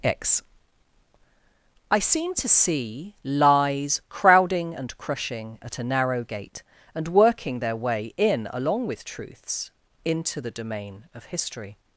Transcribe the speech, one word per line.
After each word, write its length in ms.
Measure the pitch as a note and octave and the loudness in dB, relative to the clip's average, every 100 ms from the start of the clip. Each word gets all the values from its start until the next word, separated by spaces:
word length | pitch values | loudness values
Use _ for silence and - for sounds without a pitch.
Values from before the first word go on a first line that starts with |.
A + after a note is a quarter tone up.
x 380 | B2+ - - - _ _ _ _ _ _ _ _ _ _ _ _ _ _ _ | -2 -2 -2 -4 _ _ _ _ _ _ _ _ _ _ _ _ _ _ _
I 80 | G#3 | 2
seem 340 | - D#4 F4 | 4 0 0
to 120 | F#4 - | -4 0
see 640 | - - D3+ A#2 A#2 G3 _ | 2 2 0 -4 -8 -12 _
lies 760 | C3+ C#3+ C#3+ C#3+ C#3+ C#3 C#3+ - _ | -4 4 6 6 4 -2 -4 -6 _
crowding 640 | - G3 F#3 F3+ F3+ E3 | 4 8 8 6 -2 -4
and 220 | E3 B2+ - | -8 -10 -10
crushing 640 | - C#3 - A#2 A2 A2+ | -8 -6 -6 -8 -10 -12
at 160 | A#2 - | -12 -6
a 60 | |
narrow 400 | A#2+ C3 B2+ B2 | -2 0 0 -2
gate 380 | A#2+ G#2 - - _ _ _ | -4 -10 -10 -18 _ _ _
and 140 | E3 D#3+ | -6 2
working 520 | F#3 A3+ A#3 - B2 | 6 6 4 -6 -4
their 160 | A#2 A2+ | -4 -2
way 360 | A#2+ A2+ A2 - | -2 -2 -4 0
in 300 | G#3+ C#3 G#2+ | 2 2 -2
along 340 | B2+ C#3 A3 A3 | -4 -2 -2 -4
with 180 | A2+ | -6
truths 680 | - - G#2 - - - - _ _ _ | -10 -12 -14 -14 -10 -10 -10 _ _ _
into 360 | E3 D#3+ E3 - | -4 -2 -4 -6
the 100 | A#2+ | -8
domain 540 | A2 A2+ G#2+ G2+ G2 - | -8 -8 -8 -8 -16 -18
of 120 | B2 - | -20 -10
history. 520 | - - B2 G2+ G2+ _ | -8 -8 -10 -14 -16 _